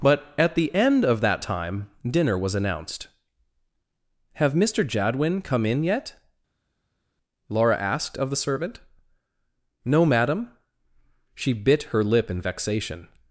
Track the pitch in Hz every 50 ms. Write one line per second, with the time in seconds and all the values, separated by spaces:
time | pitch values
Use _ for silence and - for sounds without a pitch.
0 | 127 139 147 143 - - - - 165 170 - 170 160 147 - 185 233 269 277 269
1 | 214 131 117 107 113 107 92 - - - 101 87 85 85 95 101 101 - _ _
2 | - 123 127 170 165 127 98 92 95 95 98 98 101 98 87 78 80 - - -
3 | - - _ _ _ _ _ _ _ _ _ _ _ _ _ _ _ _ _ _
4 | _ _ _ _ _ _ _ - 156 139 139 165 202 226 - - 180 120 - 107
5 | 98 110 123 131 151 160 180 196 185 - 135 120 110 107 120 143 160 170 208 269
6 | - - - _ _ _ _ _ _ _ _ _ _ _ _ _ _ _ _ _
7 | _ _ _ _ _ _ _ _ _ _ 104 110 113 117 107 - 98 98 110 151
8 | - - - - 135 135 139 - - 139 135 135 160 208 240 - - _ _ _
9 | _ _ _ _ _ _ _ _ _ _ _ _ _ _ _ _ _ 123 139 160
10 | 170 156 127 117 120 131 156 208 240 - _ _ _ _ _ _ _ _ _ _
11 | _ _ _ _ _ _ _ - - 135 120 107 101 131 147 151 - - - 110
12 | 107 104 113 117 110 - 92 90 90 92 90 - - 110 107 110 - - - 87
13 | - - _ _ _ _